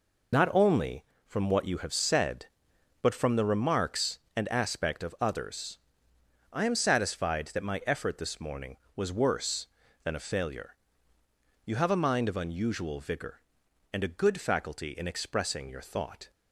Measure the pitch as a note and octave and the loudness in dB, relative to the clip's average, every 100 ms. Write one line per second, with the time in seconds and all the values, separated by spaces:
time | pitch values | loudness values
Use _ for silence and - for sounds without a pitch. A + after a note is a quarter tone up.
0 | _ _ _ - E3+ F#3+ G3+ C#3+ C2+ B1 | _ _ _ 4 6 6 6 6 2 -6
1 | _ _ _ G#2+ G2 G2 D#2+ E2+ D#2+ - | _ _ _ 0 4 4 4 -2 -2 -2
2 | - D#3 D2+ C2 - _ _ _ _ _ | 2 2 2 -2 -14 _ _ _ _ _
3 | B2 - B2+ A#2 G#2 G#2 C3+ D3 E2+ - | 0 4 2 4 4 4 4 2 0 -2
4 | - - _ - G#2 B2 G#2 - E2 D2+ | -4 -6 _ -4 0 0 -2 0 -2 -2
5 | E2+ - A#2 E2+ G#1+ - - - _ _ | -8 0 0 0 -6 -10 -12 -14 _ _
6 | _ _ _ _ _ - A3+ A#3 - C3 | _ _ _ _ _ -2 0 2 4 4
7 | G#2 - E2+ D#2+ D2 - G2+ G2 - C#3+ | 2 0 0 0 -2 -4 -2 -4 -2 -2
8 | G2+ D#2+ D#2+ - D#2 C#2 C2 C2+ _ - | -2 -4 -8 -6 -8 -8 -10 -14 _ -6
9 | F#2 F#2 C3 D#2 - - - _ _ _ | -4 2 0 0 -4 -6 -8 _ _ _
10 | E2 D2+ - G2+ E2+ B1 G1+ - _ _ | -6 -6 -4 -2 -2 -6 -14 -20 _ _
11 | _ _ _ _ _ _ - A2+ F3 G3 | _ _ _ _ _ _ -6 -2 2 2
12 | D3 B2 A2+ F#2 E2+ E2+ A#2 G#2+ E2+ C#2+ | 2 2 0 -2 -4 -2 -2 -2 -4 -6
13 | - E2 - - _ _ _ _ _ G2+ | -6 -6 -6 -14 _ _ _ _ _ -4
14 | F#2 E2+ G3 F#3 - F2+ - D2+ D2+ - | -4 2 0 2 0 0 -2 -8 -10 -6
15 | F2 - - G#2+ F2+ E2 C2+ C2 - G#2+ | -6 -6 -4 -2 -2 -6 -8 -14 -6 -6
16 | D#2 - - _ _ | -6 -10 -20 _ _